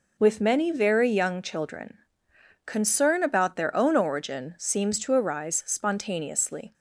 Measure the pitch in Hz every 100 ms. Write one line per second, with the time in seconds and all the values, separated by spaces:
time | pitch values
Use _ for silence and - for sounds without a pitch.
0 | _ _ 214 214 214 269 339 302 208 220
1 | 247 202 185 180 - 165 151 - - -
2 | _ _ _ _ - _ - 220 214 -
3 | 285 349 320 202 185 - 165 - 269 311
4 | 170 143 151 139 131 - - 202 202 208
5 | - 262 196 147 156 - - - 208 202
6 | - 175 147 151 - 143 - _